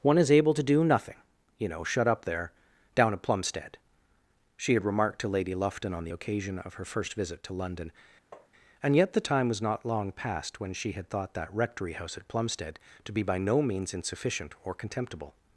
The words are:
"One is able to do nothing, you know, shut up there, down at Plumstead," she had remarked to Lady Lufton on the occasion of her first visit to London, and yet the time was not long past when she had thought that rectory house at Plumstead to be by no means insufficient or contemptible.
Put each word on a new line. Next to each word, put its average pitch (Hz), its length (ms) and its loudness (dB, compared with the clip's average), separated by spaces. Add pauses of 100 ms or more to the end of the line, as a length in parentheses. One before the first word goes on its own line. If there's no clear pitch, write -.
"One 147 160 6
is 151 140 6
able 151 240 8
to 143 80 0
do 143 200 6
nothing, 151 340 2 (420)
you 104 100 -2
know, 82 140 -6
shut 117 240 2
up 113 180 2
there, 85 280 -4 (420)
down 113 180 6
at 92 80 -8
Plumstead," - 560 -2 (800)
she - 160 0
had 107 100 2
remarked 104 360 0
to - 80 -4
Lady 95 260 0
Lufton 95 400 -2
on 85 120 -6
the 82 60 -8
occasion 95 520 -4
of - 140 -12
her 92 100 -10
first - 300 -6
visit 87 280 -6
to - 100 -12
London, 90 380 -6 (920)
and 143 140 4
yet 185 160 6
the - 80 2
time 135 280 2
was 107 120 -2
not 107 240 -2
long 107 260 -2
past - 480 -6
when 95 140 -6
she 101 200 -4
had 95 180 -8
thought 98 240 -4
that 82 180 -6
rectory 101 400 -2
house 82 240 -10
at - 120 -16
Plumstead 113 500 -4 (260)
to - 80 -10
be 107 100 0
by 95 140 0
no 101 240 2
means 95 320 -2
insufficient - 600 -6 (100)
or 92 80 -6
contemptible. 95 600 -8 (220)